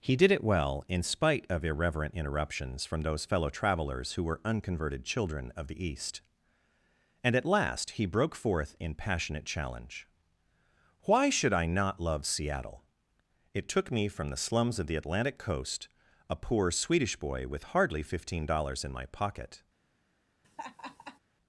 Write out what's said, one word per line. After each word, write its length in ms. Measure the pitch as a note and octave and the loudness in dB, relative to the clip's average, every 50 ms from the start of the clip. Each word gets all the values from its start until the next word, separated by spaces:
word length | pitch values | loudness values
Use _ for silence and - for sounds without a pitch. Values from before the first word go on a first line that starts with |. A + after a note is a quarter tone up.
| - | 2
He 120 | - C3 | 2 6
did 160 | B2+ B2 G3 | 6 8 6
it 120 | G3+ - - | 6 4 4
well 400 | A2 G2+ E2 C#2+ C#2 C#2 C#2+ - | 4 6 6 4 2 0 -2 -2
in 160 | - F#2 F2 E2+ | 0 0 0 2
spite 420 | - - - - D#3+ D3+ - - | 0 0 2 2 2 2 2 0
of 160 | - F2+ E2 D2+ | -2 -2 0 0
irreverent 520 | D#2+ D2+ D2 E2+ F2 D2+ D#2 D2+ C#2 - | 0 2 2 2 2 2 0 -2 -2 -2
interruptions 720 | F2+ D2+ C#2+ C#2 D2+ D2+ - - - C#2 C2 B1+ B1+ - | -4 -4 -2 0 -2 -2 -2 -4 -8 -6 -6 -6 -8 -6
from 160 | - - D#2+ | -4 -2 -2
those 240 | D2+ D#2+ D#2 D#2 - | 0 0 -2 -2 0
fellow 260 | - G#2 F2+ E2 C#2+ | 0 2 2 2 0
travelers 640 | - - - G#2 F#2+ E2 D#2 C#2+ C2 B1+ A#1+ - | -2 0 0 2 2 2 0 -2 -2 -4 -6 -4
who 120 | - - F2 | -4 -2 -2
were 160 | E2 D#2+ - - | -2 -2 -2 -2
unconverted 580 | A2 A2+ G#2+ - G2+ F2+ D#2 D#2+ D2 C#2+ C2 B1+ | -2 -2 -2 -2 -2 -2 -2 -2 -2 -4 -4 -6
children 480 | - - C3+ G#2+ E2+ D2+ C#2+ B1+ A#1+ - | -4 -2 -2 -2 -2 -2 -6 -6 -8 -8
of 100 | - D2+ | -10 -10
the 160 | C#2+ D#2+ - F#2 | -10 -6 -6 -4
East, 380 | E2 C2+ - - - - - _ _ _ _ _ _ _ _ _ _ _ _ _ _ _ _ _ _ _ _ - | -4 -4 -6 -8 -10 -10 -12 _ _ _ _ _ _ _ _ _ _ _ _ _ _ _ _ _ _ _ _ 0
and 100 | B2 A#2 | 2 2
at 100 | B2+ B2+ | 4 4
last 460 | D#3+ G3 G#3 C#3+ C2 A#1 - - - | 4 2 4 2 0 -2 -4 -6 -8
he 160 | - - A2 | -2 -2 -2
broke 300 | F2 D#2 A2 C#3 D#3+ - | 2 4 2 2 2 0
forth 400 | - - A#2 F#2 D#2 D2+ - - _ | -2 0 2 2 2 0 -4 -6 _
in 160 | - E2 D2 | -6 -6 -6
passionate 500 | - - G#2+ F#2 - - - D#2 D2+ - | -4 -2 -2 -2 -2 -2 -4 -4 -6 -6
challenge, 600 | - - E2+ D2 B1+ B1 A#1 A#1 A#1+ - - - _ _ _ _ _ _ _ _ _ _ _ _ _ _ _ _ _ _ _ | -6 -4 -4 -4 -4 -6 -10 -12 -14 -14 -16 -16 _ _ _ _ _ _ _ _ _ _ _ _ _ _ _ _ _ _ _
"Why 280 | _ - G#3 B3+ C#4 C#4+ | _ 4 6 6 6 4
should 220 | C4+ - - B2+ | 4 4 2 4
I 140 | G#2 E2+ E2 | 4 4 4
not 320 | E2 F2 G2 G2 F#2+ G2 - | 4 2 2 2 0 0 -2
love 260 | E2+ E2 D#2 D2 C#2 | -2 0 0 0 -2
Seattle! 600 | - - - D2+ D2 C#2+ C2+ A#1+ G#1 G1+ - _ _ _ _ _ _ _ _ _ _ _ _ _ _ _ | -4 -4 -2 -2 -2 -4 -4 -6 -8 -14 -16 _ _ _ _ _ _ _ _ _ _ _ _ _ _ _
It 120 | G2+ - | -6 -6
took 240 | - - G3 F#3 - | 0 -2 -2 0 2
me 160 | B2+ A2 G#2 | 0 0 0
from 220 | G2+ - - D#2 D2 | 0 -2 -4 -6 -4
the 80 | C2+ | -4
slums 420 | - - - A2+ A2+ A#2+ A#2+ A2+ G2 | -4 -4 0 2 2 2 2 0 -2
of 80 | E2+ | -2
the 80 | D2+ E2 | -2 -2
Atlantic 420 | D#2 - D2 E2+ G2+ A#2 C#3+ - | -4 -2 -2 0 0 0 -2 -4
Coast, 520 | - - - E2+ C2 - - - - - - _ _ _ _ _ _ _ - | -4 -4 -4 -4 -4 -4 -6 -8 -10 -10 -16 _ _ _ _ _ _ _ -8
a 60 | F#2 | -6
poor 340 | - - - B2 G#2+ F#2+ F2 | -6 -2 0 2 4 4 4
Swedish 460 | F2 - - - E3+ F3 C3 - - | 2 0 0 2 2 2 2 2 -2
boy 320 | - - C#2+ C2+ B1+ C2 B1+ | -4 -4 -4 -4 -4 -4 -6
with 160 | C#2 - - - - | -6 -8 -8 0 2
hardly 300 | F3+ G3 D3 D#2 D2+ D#2 | 2 2 2 0 -4 -4
fifteen 420 | - - E2 - - - E2 D#2 | -4 -6 -6 -4 -4 -4 -4 0
dollars 380 | D2+ D#2+ D#2 D2+ C#2 C2+ - - | 0 0 0 0 -2 -4 -6 -6
in 80 | C#2 | -6
my 140 | C2 B1 C2 | -6 -8 -10
pocket. 580 | - - - G2+ G2+ - - - - - - _ _ _ _ _ _ _ _ _ _ _ _ _ _ _ _ _ _ _ - E4 F#4+ - - - - - - - D4 - _ _ _ _ _ _ | -10 -6 -4 -4 -4 -4 -8 -14 -14 -16 -20 _ _ _ _ _ _ _ _ _ _ _ _ _ _ _ _ _ _ _ -14 -14 -12 -14 -14 -16 -16 -16 -16 -18 -18 -18 _ _ _ _ _ _